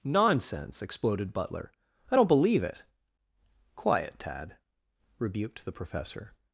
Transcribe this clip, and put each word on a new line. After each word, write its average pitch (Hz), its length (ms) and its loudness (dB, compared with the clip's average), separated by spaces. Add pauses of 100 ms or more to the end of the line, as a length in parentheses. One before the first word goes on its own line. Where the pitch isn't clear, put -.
"Nonsense!" 147 760 0
exploded 101 520 -2
Butler. 87 380 -6 (380)
"I 254 80 4
don't 247 120 6
believe 160 360 6
it." - 200 -8 (920)
"Quiet, 87 420 -2
Tad," 73 380 -10 (640)
rebuked 107 480 -4
the 95 60 -6
Professor. - 640 -8 (200)